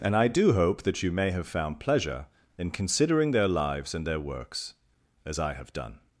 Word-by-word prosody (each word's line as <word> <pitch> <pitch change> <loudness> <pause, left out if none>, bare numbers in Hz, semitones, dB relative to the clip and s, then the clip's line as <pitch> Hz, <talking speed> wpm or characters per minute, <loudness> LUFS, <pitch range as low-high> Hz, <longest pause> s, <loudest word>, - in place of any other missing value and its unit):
And 100 0 +1
I 115 +2 +6
do 185 - +5
hope 85 -3 +2
that - - -1
you 90 - 0
may 95 +2 +1
have 90 -3 -4
found 80 -3 -4
pleasure 65 +3 0 0.3
in 90 0 -5
considering 150 - +3
their 105 -6 +4
lives 75 -5 -2
and 80 -1 -5
their 80 -1 -2
works 70 -4 -7 0.5
as 80 +1 -5
I 75 -2 -2
have 65 -2 -14
done. - - -10
85 Hz, 205 wpm, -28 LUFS, 75-100 Hz, 0.5 s, I